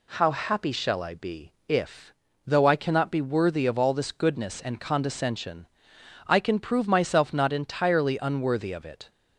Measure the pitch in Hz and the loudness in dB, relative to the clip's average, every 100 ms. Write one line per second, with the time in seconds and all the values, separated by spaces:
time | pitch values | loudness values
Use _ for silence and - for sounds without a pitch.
0 | _ - 165 143 - 214 156 120 - 95 | _ 0 2 2 -4 -2 -2 -4 -2 -2
1 | 85 85 92 82 73 _ - 143 80 - | -4 -8 -10 -10 -14 _ -2 -2 -2 -12
2 | - _ _ _ - 147 143 147 - 165 | -20 _ _ _ 0 4 6 4 2 0
3 | 156 165 135 156 170 156 127 117 131 139 | 2 -2 0 2 2 2 0 2 0 0
4 | 135 - 160 135 101 - 127 117 - 147 | -6 0 0 0 -8 -8 -8 -8 -2 -2
5 | 139 - 127 113 98 85 87 _ _ - | -2 -4 -4 -4 -8 -12 -18 _ _ -20
6 | - - - 185 214 214 - 247 202 185 | -20 -18 2 2 2 -2 0 -2 4 2
7 | 175 170 147 147 139 143 143 - 180 170 | 4 2 2 0 0 0 -6 -2 2 2
8 | 139 135 139 139 127 120 101 87 - 71 | 2 -2 -4 -2 0 0 -2 -8 -12 -18
9 | - _ _ | -20 _ _